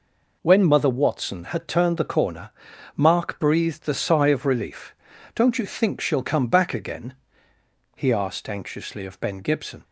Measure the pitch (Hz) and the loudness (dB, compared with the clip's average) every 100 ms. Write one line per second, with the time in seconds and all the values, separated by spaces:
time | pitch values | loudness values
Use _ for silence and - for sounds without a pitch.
0 | _ _ _ _ 160 196 180 147 135 123 | _ _ _ _ 4 6 6 6 4 2
1 | 139 - - 90 85 160 - 175 175 170 | 0 0 -8 -8 -6 -8 -2 0 2 0
2 | 151 165 101 82 107 _ - - - - | -2 0 -2 -4 -14 _ -20 -20 -14 2
3 | 151 175 165 - 151 160 165 151 - 139 | 4 4 -2 -2 0 2 0 -2 -6 -4
4 | - 160 143 139 139 127 82 - - _ | 2 4 4 2 0 0 -2 -10 -20 _
5 | _ - - - 247 226 202 - 220 - | _ -20 -12 0 2 2 -6 -2 -4 -2
6 | - 143 - 156 120 180 180 110 101 80 | -2 -2 0 0 4 2 2 -4 -6 -8
7 | 113 - _ _ _ _ _ _ _ _ | -10 -14 _ _ _ _ _ _ _ _
8 | 135 110 98 - - 101 95 104 - 107 | 0 0 -2 -6 -8 -8 -8 -12 -12 -10
9 | 95 - 110 98 98 151 - - _ | -10 -6 -6 -4 -4 -4 -4 -16 _